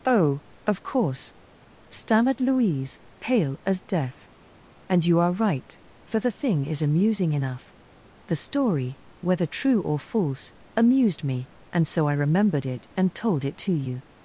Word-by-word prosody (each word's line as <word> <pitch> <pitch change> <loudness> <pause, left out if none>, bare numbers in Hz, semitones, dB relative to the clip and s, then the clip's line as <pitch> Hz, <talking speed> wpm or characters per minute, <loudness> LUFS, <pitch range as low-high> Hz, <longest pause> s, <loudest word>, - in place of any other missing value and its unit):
oh! 165 - +3 0.3
of 210 -2 +1
course," 200 - -1 0.5
stammered 245 +4 +3
Louise, 215 - +1 0.2
pale 185 - 0
as 190 -1 0
death. 145 -9 -4 0.6
"And 180 -3 +3
you 170 -1 +5
are 175 +1 +4
right, 180 - -2 0.2
for 225 - -1
the 245 +2 0
thing 195 - -1
is 155 0 -1
amusing 180 +3 +2
enough. 130 -3 -4 0.5
The 165 - -1
story, 150 - 0 0.2
whether 180 -1 +1
true 245 - +1
or 150 -2 -1
false, 145 - -2 0.2
amused 230 - +4
me, 130 -1 -3 0.2
and 170 -2 +2
so 155 -1 +3
I 145 - +2
remembered 150 +1 +2
it 125 -2 -6
and 185 -1 +2
told 185 - -1
it 140 - -4
to 195 - -2
you. 130 -4 -3
175 Hz, 150 wpm, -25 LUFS, 145-220 Hz, 0.6 s, you